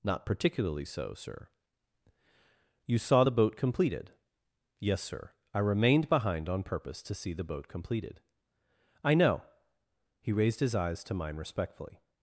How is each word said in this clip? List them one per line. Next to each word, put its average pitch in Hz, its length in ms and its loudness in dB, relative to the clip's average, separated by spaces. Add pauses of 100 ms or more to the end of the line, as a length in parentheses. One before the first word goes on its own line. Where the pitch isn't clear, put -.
'Not 98 220 -2
particularly 92 600 -2
so, 55 280 -8
sir.' - 360 -14 (1400)
'You 117 120 2
saw 127 260 6
the 131 100 6
boat 113 260 4
completed?' 127 560 -2 (680)
'Yes, 98 240 0
sir. - 300 -12 (200)
I 101 60 -2
remained 113 500 4
behind 92 400 0
on 92 140 -2
purpose - 400 -8
to 98 120 -8
see 92 180 -8
the 82 120 -6
boat 76 220 -8
completed.' - 540 -8 (840)
'I 151 120 4
know!' 151 280 4 (760)
He 110 120 -4
raised 107 260 2
his 120 160 0
eyes 87 300 -2
to - 100 -4
mine 78 220 -4
respectfully. - 640 -8 (220)